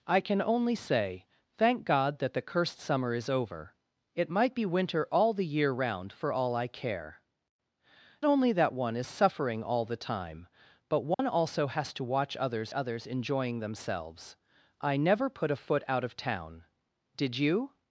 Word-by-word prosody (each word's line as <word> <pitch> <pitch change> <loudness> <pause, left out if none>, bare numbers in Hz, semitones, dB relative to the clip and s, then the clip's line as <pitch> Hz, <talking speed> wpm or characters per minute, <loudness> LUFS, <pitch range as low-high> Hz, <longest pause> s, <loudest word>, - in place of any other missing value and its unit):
"I 180 +2 +6
can 200 +1 +1
only 235 +3 +2
say: 95 - -1 0.3
Thank 230 +1 +4
God 140 -2 +3
that 130 -2 -2
the 130 - -1
cursed 175 +5 -1
summer 130 -5 0
is 120 +2 -3
over! 110 - -3 0.4
It 170 -2 0
might 240 +7 +3
be 230 -3 0
winter 180 -4 +1
all 225 +2 +6
the 200 -3 -1
year 150 -3 +2
round 115 -8 -2
for 150 -3 -3
all 125 -2 0
I 120 +1 -1
care! 120 - -7 1.0
Only 270 -5 +6
that 160 -9 +4
one 125 -3 -2
is 125 +1 -4
suffering 140 - +2
all 120 -1 0
the 115 +1 -5
time, 90 -8 -7 0.4
but - - +3
one 185 - 0
also 165 - +1
has 145 +1 -3
to 135 - -5
watch 135 +3 0
others 115 -5 -3
others 120 -5 -4
enjoying 125 -1 -2
themselves! 95 -6 -7 0.4
I 140 -1 +1
never 205 - +4
put 155 - -2
a 145 - -1
foot 145 -2 0
out 125 -1 +1
of 125 -1 -9
town; 80 -8 -5 0.5
did 130 -4 -1
you?" 190 - +2
135 Hz, 175 wpm, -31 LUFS, 120-175 Hz, 1.0 s, I